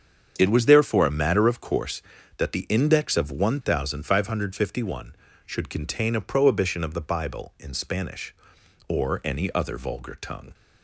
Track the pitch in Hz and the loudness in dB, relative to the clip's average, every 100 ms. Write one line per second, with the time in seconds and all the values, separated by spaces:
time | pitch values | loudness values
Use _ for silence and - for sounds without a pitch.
0 | _ _ _ - 95 117 117 147 143 104 | _ _ _ 2 4 4 8 6 8 4
1 | 76 73 76 95 110 120 - 65 55 - | 4 2 2 4 2 0 -2 -2 -2 -10
2 | - - - - 80 90 - 110 147 151 | -14 -20 -20 -4 -2 -2 0 0 4 4
3 | 147 - 71 69 98 143 - 76 69 71 | 2 -2 -2 0 0 0 -2 -2 -2 -8
4 | 73 98 101 110 101 - 104 - 95 67 | 0 0 0 -4 -4 -2 -4 -2 -6 -6
5 | 58 - _ _ - - - - 73 - | -10 -20 _ _ -8 -8 -6 -6 -6 -4
6 | 113 113 - 135 139 98 92 87 80 82 | -2 -2 0 4 4 4 -2 -2 -4 -4
7 | 76 85 76 58 50 _ 67 - - 90 | -4 -4 -2 -6 -12 _ -12 -10 -6 -6
8 | 78 - - _ - _ _ _ - 80 | -6 -8 -14 _ -20 _ _ _ -4 -2
9 | 67 87 76 69 90 - 82 58 65 58 | -2 -2 -4 -2 -2 -2 -4 -6 -6 -8
10 | - 50 - 50 - - _ _ | -12 -14 -12 -12 -14 -20 _ _